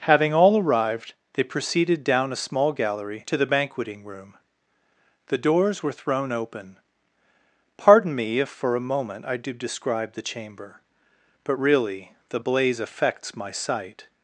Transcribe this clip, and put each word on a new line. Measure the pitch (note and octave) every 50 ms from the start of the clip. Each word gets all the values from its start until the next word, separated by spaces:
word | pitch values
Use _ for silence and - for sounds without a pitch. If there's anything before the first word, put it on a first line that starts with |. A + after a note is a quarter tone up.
| -
Having | - D3+ C#3+ D#3 D3+ D3+
all | D#3+ F3+ G3 G#3+
arrived, | G#3+ F#3+ D#3 B2 A2+ A2 A2 A2+ A2+ - - - _ _ _ -
they | - C3
proceeded | - - D3 - - - E3+ E3+ E3 F3 D#3 B2+
down | C#3 B2+ B2+ C3 C3+
a | B2+
small | - - - D3 C3 C#3 D#3
gallery | D3 B2+ A2+ G#2+ G#2 G#2 G2+ G#2 G#2 A2 -
to | - E3
the | C#3 C#3
banqueting | B2 C#3+ C#3 C#3+ C#3 - - A#2 G#2+ G2+ G#2 G2+
room. | G#2 G2 F#2+ G2 G2+ F#2+ _ _ _ _ _ _ _ _ _ _ _ _ _ _ _ _ _ _
The | - C#3
doors | B2 A#2+ D3+ D#3+ F3 F#3+ G#3 G3+ - -
were | D3
thrown | B2+ - - D3+ C3+ C3 C#3 C3
open. | A#2+ A#2 A2+ A2+ - G#2+ F#2+ F#2 F#2+ _ _ _ _ _ _ _ _ _ _ _ _ _ _ _ _ _ _ _ _
Pardon | - - G3+ G#3 A3+ G3 F3 D3
me | B2 A2+ A2 A2+ B2+
if | C#3 -
for | - - - B2 A#2+
a | B2
moment | B2 B2+ C3+ C#3 B2+ G#2 G2 A2 -
I | C#3+ B2+
do | A#2+ A#2+ C#3
describe | B2 A#2+ B2 A#2 - - - C3 A#2 A2+ A2+ G#2+ _
the | A2+
chamber; | A2 - - A#2+ A2 G#2+ G#2 G2 G2+ G2+ F#2 - _ _ _ _ _ _ _ _ _ _ _ _ _
but | - C#3
really, | B2 C3 C#3+ D3 C3+ A#2 G#2 G2 F#2+ F#2+ - _ _ _ _
the | -
blaze | A#2+ A#2 C3 B2+ C3 C3+ B2+ A#2+ A2+
affects | A2 - - - D3+ B2+ - - - - -
my | A#2 G2+ G2 G2
sight. | - - - C3 A2 G2 F#2+ - - - _ _ _